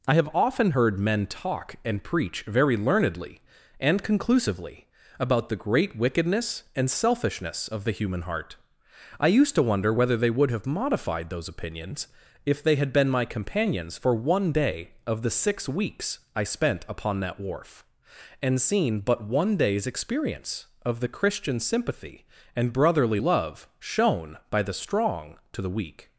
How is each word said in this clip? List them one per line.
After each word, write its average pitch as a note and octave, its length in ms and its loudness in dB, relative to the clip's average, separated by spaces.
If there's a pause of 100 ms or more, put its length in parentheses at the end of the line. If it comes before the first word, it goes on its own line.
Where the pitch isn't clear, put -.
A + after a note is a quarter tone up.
I C3+ 80 6
have D#3 200 4
often G#3 380 4
heard A#2 300 4
men G#2 260 2
talk - 580 -8
and G#2+ 200 -4
preach D3 400 -2
very B2 340 4
learnedly G#2 640 0 (380)
and F3 240 2
conclusively A#2 840 0 (320)
about B2 300 0
the A2 60 0
great B2 400 0
wickedness D#3+ 720 -2 (100)
and C3 160 0
selfishness - 760 -2
of G#2 160 -8
the A2 100 0
human F#2 300 -2
heart; E2 340 -8 (600)
I C#3+ 80 2
used B3+ 280 4
to D3+ 80 6
wonder G#2 280 4
whether B2 240 2
they A#2 140 2
would B2+ 220 2
have A#2 160 -4
modified C3+ 640 -2
those E2+ 180 -8
opinions E2 600 -10 (360)
if C#3+ 160 0
they D#3 140 2
had C#3 180 -2
been C#3 160 4
my B2 160 2
companions A#2 720 -4
for B2+ 160 2
one D#3+ 380 0
day A2 460 -2 (100)
of A2+ 160 -2
the A#2 80 2
six - 360 -2
weeks - 680 -6
I G#2+ 80 -2
spent G#2+ 440 -2
upon G2+ 340 -4
that F#2 180 -6
wharf, F#2+ 440 -10 (560)
and C3 220 0
seen C#3 380 0
but A#2 240 0
one D#3 340 0
day's G2+ 300 2
experience - 800 -6 (160)
of A#2 160 -2
the A#2+ 100 -2
Christian D#3 500 -2
sympathy - 680 -4 (280)
and A#2+ 160 0
brotherly C3 480 4
love G2+ 520 0 (100)
shown F#2+ 600 -2 (120)
by G#2+ 100 2
the G2 120 -2
strong F#2 680 -4 (140)
to - 80 -6
the F#2+ 100 -2
weak. F#2 480 -8